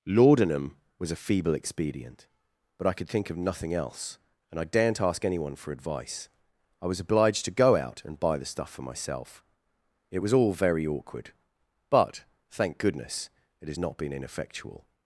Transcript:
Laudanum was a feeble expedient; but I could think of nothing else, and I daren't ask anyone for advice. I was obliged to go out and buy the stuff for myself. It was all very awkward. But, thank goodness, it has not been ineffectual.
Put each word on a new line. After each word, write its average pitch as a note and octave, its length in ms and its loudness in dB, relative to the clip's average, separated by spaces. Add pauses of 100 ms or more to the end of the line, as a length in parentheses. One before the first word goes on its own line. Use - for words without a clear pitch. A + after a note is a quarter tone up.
Laudanum F#2+ 680 6 (200)
was E2 140 -6
a E2 100 -6
feeble E2+ 320 2
expedient; C#2 720 -6 (540)
but F#2 80 0
I F#2 60 2
could F2 140 -8
think G#2 220 -2
of E2 80 -4
nothing F2 340 -2
else, D#2+ 460 -6 (320)
and E2 100 -8
I E2 40 -4
daren't A2+ 360 2
ask F2+ 240 0
anyone E2 320 -2
for - 160 -12
advice. C#2 560 -8 (540)
I F2+ 60 -4
was F2+ 120 -2
obliged G#2+ 460 2
to F#2 60 -4
go B2+ 240 6
out C2 280 -4
and D2+ 160 -12
buy D#2+ 200 2
the C2+ 120 -10
stuff - 200 -8
for - 100 -14
myself. B1+ 600 -10 (680)
It F#2 140 -4
was G#2 100 0
all A#2+ 220 4
very E2 340 2
awkward. - 440 -8 (580)
But, - 340 4 (260)
thank F#2 280 -4
goodness, D2+ 500 -2 (320)
it D#2 80 -12
has D2 100 -6
not D#2+ 220 -4
been C#2+ 160 -6
ineffectual. C2 760 -12 (180)